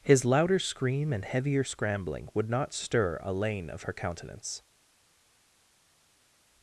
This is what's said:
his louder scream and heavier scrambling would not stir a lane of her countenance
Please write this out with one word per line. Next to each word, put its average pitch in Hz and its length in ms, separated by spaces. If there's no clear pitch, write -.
his 135 220
louder 160 320
scream 139 560
and 98 100
heavier 135 400
scrambling 92 720
would 107 160
not 123 240
stir 95 480
a 98 100
lane 95 380
of - 140
her - 100
countenance - 680